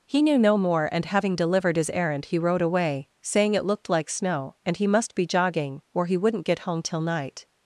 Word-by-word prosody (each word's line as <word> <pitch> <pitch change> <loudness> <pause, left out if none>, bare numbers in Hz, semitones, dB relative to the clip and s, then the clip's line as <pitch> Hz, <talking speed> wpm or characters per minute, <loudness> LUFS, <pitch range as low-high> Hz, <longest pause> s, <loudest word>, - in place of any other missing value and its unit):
He 285 +1 +1
knew 300 -2 +5
no 210 -3 +6
more, 170 -5 +1
and 170 -1 -2
having 200 +1 0
delivered 175 0 +1
his 160 -2 +1
errand 150 -5 -2
he 175 - -1
rode 175 +2 +1
away, 165 -5 0
saying 210 0 +2
it 190 -3 0
looked 205 +1 -3
like 165 -4 0
snow 175 -10 -3
and 175 -2 -1
he 205 - 0
must 215 +3 +1
be 185 - 0
jogging, 165 -5 -1
or 180 - 0
he 185 +1 0
wouldn't 215 -2 0
get 175 -2 +1
home 170 -2 -4
till 165 0 -4
night. 165 -5 -5
175 Hz, 225 wpm, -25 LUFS, 165-200 Hz, -, no